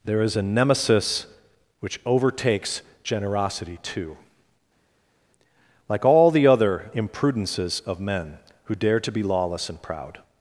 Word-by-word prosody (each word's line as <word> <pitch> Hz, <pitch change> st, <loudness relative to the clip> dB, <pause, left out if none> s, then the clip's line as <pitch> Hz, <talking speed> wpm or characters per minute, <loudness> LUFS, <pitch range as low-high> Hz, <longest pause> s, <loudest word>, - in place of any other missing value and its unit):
There 110 Hz, 0 st, -1 dB
is 110 Hz, -1 st, 0 dB
a 105 Hz, -, +1 dB
Nemesis 115 Hz, 0 st, +2 dB, 0.5 s
which -, -, -8 dB
overtakes 125 Hz, -4 st, 0 dB, 0.2 s
generosity 100 Hz, -4 st, -4 dB
too, 80 Hz, -1 st, -8 dB, 1.7 s
like 105 Hz, +3 st, -3 dB
all 160 Hz, +5 st, +8 dB
the 150 Hz, -3 st, +5 dB
other 110 Hz, -5 st, +4 dB
imprudences 105 Hz, -, -2 dB
of 95 Hz, -1 st, -7 dB
men 90 Hz, -7 st, -6 dB, 0.3 s
who 110 Hz, -, -4 dB
dare 110 Hz, +2 st, +1 dB
to 110 Hz, -, -5 dB
be 110 Hz, -2 st, -4 dB
lawless 90 Hz, -3 st, -2 dB
and -, -, -14 dB
proud -, -, -11 dB
105 Hz, 125 wpm, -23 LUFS, 95-120 Hz, 1.7 s, all